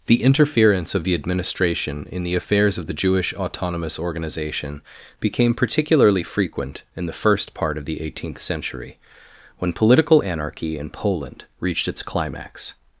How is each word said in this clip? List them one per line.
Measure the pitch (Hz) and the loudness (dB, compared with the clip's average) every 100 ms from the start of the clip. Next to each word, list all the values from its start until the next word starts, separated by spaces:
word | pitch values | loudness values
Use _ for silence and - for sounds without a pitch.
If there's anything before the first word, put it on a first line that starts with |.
| - | 4
The | 117 | 4
interference | 127 135 147 - 110 95 85 | 6 4 4 6 4 4 0
of | 95 | -2
the | 85 | 0
administration | 87 87 92 87 - 87 85 - 73 - | 0 0 -2 -2 0 0 0 -4 -6 -8
in | 92 | -6
the | 87 | -2
affairs | 90 - 104 104 92 | -2 2 2 4 0
of | 82 | -6
the | |
Jewish | 78 92 95 90 | -2 2 2 0
autonomous | - 92 - 90 85 82 - | -4 -6 -4 -4 -4 -4 -2
organization | 87 82 80 80 78 - 71 73 - - - _ | -4 -4 -4 -4 -4 -4 -6 -10 -14 -20 -20 _
became | 104 - 120 | -2 2 2
particularly | 117 127 - 147 156 110 95 | 2 0 0 2 6 6 4
frequent | 85 - 87 - 67 - _ | 0 -2 -2 -2 -6 -8 _
in | - | -6
the | 87 | -6
first | - 110 101 - | 0 2 2 0
part | - 80 76 | -4 -4 -2
of | |
the | 73 76 | -6 -6
eighteenth | 78 - 82 71 | -6 -6 -8 -6
century, | - 82 - 65 64 - _ - - - - _ | -4 -4 -4 -8 -12 -16 _ -20 -20 -20 -20 _
when | 90 | -4
political | - 110 135 156 - | 2 4 6 6 4
anarchy | 98 80 76 - 80 78 | 4 -4 -6 -4 -6 -4
in | 73 | -8
Poland | - 104 90 69 - - _ | -4 -2 -2 -6 -12 -20 _
reached | 92 85 - | -4 -2 -4
its | - | -6
climax. | - 90 78 71 - - - - _ _ | -4 -4 -4 -6 -12 -10 -10 -10 _ _